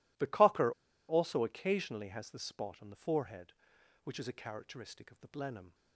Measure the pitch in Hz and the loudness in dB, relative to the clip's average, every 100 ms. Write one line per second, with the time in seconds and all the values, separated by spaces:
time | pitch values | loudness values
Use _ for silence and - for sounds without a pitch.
0 | _ _ 143 - 208 - 120 123 _ _ | _ _ -4 8 8 8 2 2 _ _
1 | - 160 165 143 113 - 190 202 - 110 | 2 2 4 0 0 -2 0 0 -2 -6
2 | 101 107 104 117 - - 104 - 104 101 | -6 -8 -10 -12 -12 -8 -8 -8 -18 -10
3 | - 156 110 101 87 _ _ _ _ _ | 0 0 0 -10 -14 _ _ _ _ _
4 | - 135 123 - 113 107 - 131 104 - | -10 -8 -8 -8 -10 -10 -12 -14 -14 -16
5 | - 98 - 147 139 110 90 _ _ | -18 -20 -14 -8 -8 -8 -14 _ _